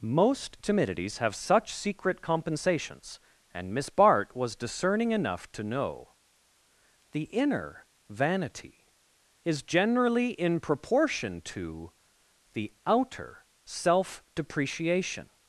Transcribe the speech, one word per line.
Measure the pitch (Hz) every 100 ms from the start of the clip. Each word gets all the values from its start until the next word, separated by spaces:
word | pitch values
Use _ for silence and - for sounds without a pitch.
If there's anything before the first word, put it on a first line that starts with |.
Most | 110 143 214 277 - -
timidities | - 208 117 87 95 -
have | 117
such | - - 208 -
secret | - 208 - 190 170
compensations, | - 165 160 156 185 160 - - - - _ _ _
and | 87 92
Miss | 113 135
Bart | - 208 120 98
was | 123 120
discerning | - 117 - 180 208 233
enough | 220 127 90 -
to | -
know | 107 127 104 65 64 _ _ _ _ _ _ _ _ _ _
the | 151
inner | - 214 285 160 73 - - _ _
vanity | 107 143 190 151 - - _ _ _ _ _ _ _
is | 170 147
generally | - 165 214 247 240 240 247
in | - 175 170
proportion | - 143 - 247 302 - 107 87
to | - 104 85 80 85 _ _ _ _ _ _
the | 117 104 _ -
outer | 226 254 - 64 - _ _ -
self | - 175 180 185 - _ -
depreciation. | 147 - 139 - 165 180 185 - - _